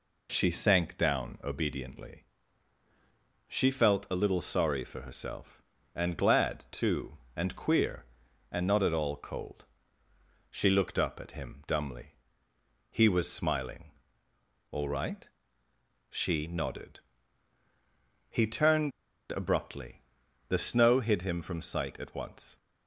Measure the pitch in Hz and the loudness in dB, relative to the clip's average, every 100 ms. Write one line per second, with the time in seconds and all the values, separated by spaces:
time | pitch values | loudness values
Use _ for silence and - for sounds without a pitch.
0 | _ _ - - 90 - - 92 82 - | _ _ -6 0 2 2 4 4 2 0
1 | 80 69 60 - 69 69 76 69 64 - | 0 0 -4 -8 -6 -2 -4 -4 -8 -12
2 | 57 - _ _ _ _ _ _ _ _ | -14 -16 _ _ _ _ _ _ _ _
3 | _ _ _ _ _ - 131 131 110 98 | _ _ _ _ _ 0 0 4 4 4
4 | - 92 98 92 - 92 80 69 62 - | 0 0 2 2 0 0 2 0 -4 -10
5 | 65 - 62 53 - - _ _ _ 82 | -8 -8 -6 -8 -12 -20 _ _ _ -2
6 | 87 85 101 131 71 57 - - 113 80 | -2 2 2 4 2 -4 -12 -2 0 0
7 | 53 - - - 92 - - 160 65 - | -2 -14 -12 -4 -4 -2 0 2 0 -4
8 | - _ _ _ _ 90 90 101 95 80 | -18 _ _ _ _ -2 2 4 4 2
9 | 73 73 - 65 52 - - _ _ _ | 0 -4 -6 -8 -8 -14 -20 _ _ _
10 | _ _ _ _ _ - 98 95 92 - | _ _ _ _ _ 0 4 4 2 2
11 | 71 - - 71 65 64 - 78 71 62 | 0 -2 -12 -10 -10 -12 -2 -2 -2 -8
12 | - _ _ _ _ _ _ _ _ - | -14 _ _ _ _ _ _ _ _ 2
13 | 113 90 82 - 82 71 64 55 80 _ | 4 4 0 -2 -2 -2 -4 -10 -18 _
14 | _ _ _ _ _ _ _ 76 71 69 | _ _ _ _ _ _ _ -4 -2 -2
15 | 98 202 - _ _ _ _ _ _ _ | -4 -6 -14 _ _ _ _ _ _ _
16 | _ - - 80 80 85 69 - - - | _ -6 -2 -2 -2 -2 -4 -4 -14 -18
17 | _ _ _ _ _ _ _ _ _ _ | _ _ _ _ _ _ _ _ _ _
18 | _ _ _ - 110 - 156 156 151 - | _ _ _ 0 0 2 2 4 0 -6
19 | _ _ - - 92 85 - 69 62 - | _ _ -8 -6 0 0 0 -12 -12 -14
20 | _ _ _ _ _ 90 - 120 117 131 | _ _ _ _ _ -2 2 4 6 6
21 | 113 98 90 87 - 85 - 80 69 - | 2 0 0 -4 -4 -6 -2 -2 -4 -6
22 | 69 - 60 - - - _ _ | -8 -6 -8 -10 -16 -16 _ _